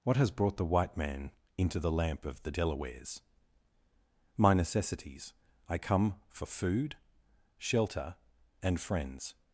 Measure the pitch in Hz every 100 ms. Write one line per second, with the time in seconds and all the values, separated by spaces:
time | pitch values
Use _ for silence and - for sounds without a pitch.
0 | 127 127 123 - 101 - 85 87 90 -
1 | 73 69 69 _ _ - 92 87 82 80
2 | 82 76 76 67 78 87 82 71 67 60
3 | - - _ _ _ _ _ _ _ _
4 | _ _ _ - 101 95 85 110 - -
5 | 73 67 - _ _ _ - 85 - 98
6 | 104 95 _ - - - 92 104 147 -
7 | _ _ _ _ _ _ - 117 107 -
8 | 71 - _ _ _ _ 95 85 - 90
9 | 67 67 - - _